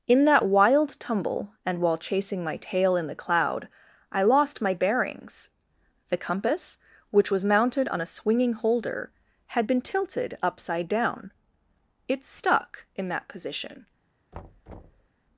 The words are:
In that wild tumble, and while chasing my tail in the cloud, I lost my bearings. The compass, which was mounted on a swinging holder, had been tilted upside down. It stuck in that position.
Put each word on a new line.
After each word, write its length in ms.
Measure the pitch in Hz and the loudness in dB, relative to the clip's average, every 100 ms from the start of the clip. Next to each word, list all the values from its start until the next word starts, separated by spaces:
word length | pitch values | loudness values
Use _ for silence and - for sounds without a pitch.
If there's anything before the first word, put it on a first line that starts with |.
| - | 4
In 180 | 254 | 6
that 220 | 294 285 196 | 6 6 6
wild 520 | 196 208 277 294 - | 6 6 6 2 -4
tumble, 540 | - 214 - - 208 _ | -4 -2 0 -4 -6 _
and 140 | - 175 | -6 0
while 180 | 175 160 | 0 0
chasing 460 | - 190 196 190 | -2 -2 -2 -4
my 140 | 165 147 | -6 -8
tail 380 | - 185 185 | -4 0 2
in 120 | 180 160 | 2 -2
the 80 | |
cloud, 540 | - - 170 143 127 - _ _ _ _ | -8 -2 0 0 -2 -8 _ _ _ _
I 120 | 202 | 2
lost 380 | 196 277 285 - | 4 4 2 -2
my 120 | 202 | -2
bearings. 760 | 180 185 247 196 - - - - _ _ _ _ _ _ | 0 0 0 -4 -6 -10 -10 -10 _ _ _ _ _ _
The 80 | 175 | -6
compass, 640 | - 190 220 349 - - _ _ _ | -2 -2 -2 -2 -4 -10 _ _ _
which 200 | 208 202 | 2 2
was 140 | 196 | 0
mounted 440 | 202 208 247 269 262 | 2 4 2 0 -2
on 100 | 180 | -2
a 60 | 170 | -4
swinging 480 | - 214 233 247 | -4 0 2 0
holder, 580 | 226 220 233 220 - - _ _ _ _ | 0 0 0 -2 -8 -10 _ _ _ _
had 200 | 247 214 | -4 0
been 160 | 254 | -2
tilted 560 | - 392 392 170 - - | 0 -4 -4 -4 -6 -4
upside 460 | 180 - - 170 175 | -4 -4 -6 -6 -2
down. 440 | 208 214 - 196 _ _ _ _ _ _ _ - | -2 -2 -6 -14 _ _ _ _ _ _ _ -6
It 160 | 269 | -6
stuck 600 | - - 381 - - - - | -4 -2 0 0 -2 -20 -16
in 140 | - 185 | -10 -6
that 200 | 170 - | -6 -8
position. 580 | 180 151 147 - - _ _ _ _ _ - 50 _ - - - _ _ _ _ | -10 -10 -8 -12 -16 _ _ _ _ _ -18 -18 _ -20 -20 -20 _ _ _ _